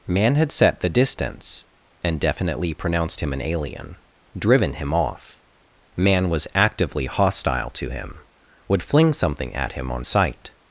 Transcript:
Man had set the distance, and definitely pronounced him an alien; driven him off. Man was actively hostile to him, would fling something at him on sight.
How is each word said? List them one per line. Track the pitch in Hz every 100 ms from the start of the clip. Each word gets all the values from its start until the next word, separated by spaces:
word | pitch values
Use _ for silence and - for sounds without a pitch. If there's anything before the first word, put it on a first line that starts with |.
| -
Man | 92 110
had | 143 160
set | - 98 -
the | 90
distance, | 98 135 - 65 - - - - _ _ _
and | 85 80
definitely | 76 - 87 69 85
pronounced | 76 90 85 82 -
him | 73
an | 67
alien; | 64 82 76 - - 85 _ _ _ -
driven | 104 127 87
him | - 71
off. | 82 135 - - - _ _ _ _ _
Man | - 98 92 92
was | 80 -
actively | 98 107 - 85 73
hostile | 65 - 95 - - 64 -
to | - 64
him, | 67 50 - _ _ _ _ -
would | 98
fling | - 143 160
something | 147 82 71 64
at | 50 65
him | - 65
on | 62
sight. | - 104 85 - - _ _